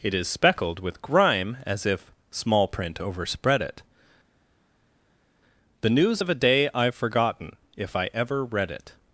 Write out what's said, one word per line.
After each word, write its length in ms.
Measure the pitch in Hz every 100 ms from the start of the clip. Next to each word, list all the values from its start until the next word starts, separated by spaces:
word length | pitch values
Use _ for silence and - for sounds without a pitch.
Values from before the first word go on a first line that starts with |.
It 120 | 107
is 120 | 92 85
speckled 520 | - 175 180 87 85
with 220 | 90 -
grime 560 | - 165 190 104 95 127
as 200 | 131 98
if 260 | 104 95 - _ _
Small 340 | - 117 107 95
print 340 | - 87 82
overspread 600 | 95 90 85 - 127 135
it, 220 | 80 - _ _ _ _ _ _ _ _ _ _ _ _ _ _ _ _ _ _ _ _
The 80 | 110
news 320 | 123 202 233
of 100 | 185
a 60 |
day 340 | 147 127 135 143
I've 220 | 123 123
forgotten 600 | - 117 117 117 - - - _
If 200 | - 98
I 140 | 95 90
ever 320 | 113 120 139
read 260 | 127 107 92
it. 220 | 67 - - _